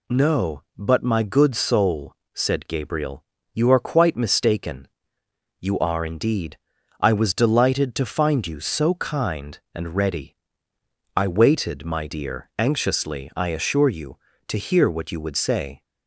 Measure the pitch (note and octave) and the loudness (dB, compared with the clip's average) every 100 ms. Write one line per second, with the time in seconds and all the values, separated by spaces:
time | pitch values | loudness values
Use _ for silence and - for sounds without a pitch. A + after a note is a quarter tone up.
0 | _ B2+ D3+ D3 F2 D2 _ - G2+ B2+ | _ 2 2 2 0 -4 _ -6 0 2
1 | B2 A2+ G#2 C3 D3 A#2+ - A2+ G2 D#2 | 2 0 2 4 4 2 0 2 2 0
2 | C#2+ _ _ - - E2 - D#2+ D2 D#2+ | -8 _ _ -6 -2 -2 -2 -6 -4 -4
3 | C#2+ C#2 _ _ _ - A#2+ C3 - D#3+ | -6 -8 _ _ _ 0 4 4 4 4
4 | E3+ A#2+ A2+ - A#2 G#2+ E2+ C2 C2+ _ | 4 2 -2 2 2 0 -4 -10 -14 _
5 | _ _ _ _ _ _ F#2 G2+ E2+ E2 | _ _ _ _ _ _ -4 0 0 -2
6 | E2 D#2+ A2+ G#2+ D#2+ - _ _ _ _ | -4 -4 -4 -2 -6 -12 _ _ _ _
7 | A2 G#2 G#2+ - A#2 A#2 B2+ C3 C3+ - | 2 4 0 2 4 4 4 2 -2 -2
8 | B2 - D3+ C#3+ G2 D2 - - D#3 F3 | -4 0 2 0 -2 -8 -8 -2 0 0
9 | - D3 A2 D#2 C#2+ - _ - E2 F2 | -4 -2 -2 -4 -10 -16 _ -8 -4 0
10 | G2+ E2 C#2 _ _ _ _ _ _ _ | 0 -2 -10 _ _ _ _ _ _ _
11 | _ - G2 F2 A#2+ D#3 - C#2+ E2 D#2+ | _ -2 0 6 6 6 -2 -6 -4 -4
12 | D#2 D#2 C2+ B1+ - - A#2+ D3+ - - | -4 -6 -6 -8 -10 -2 0 0 -2 -2
13 | D#2 C#2+ C#2 - F2+ D#2 - C#3+ C#3+ E2 | -4 -8 -8 -4 -4 -2 -2 2 2 0
14 | C#2+ B1+ _ _ - G#2+ - F3+ B2 D#2+ | -10 -14 _ _ -6 -6 0 2 2 0
15 | E2 E2 D#2 C#2 - A2+ C#2 C2+ _ _ | -6 -6 -6 -4 -2 -2 -4 -12 _ _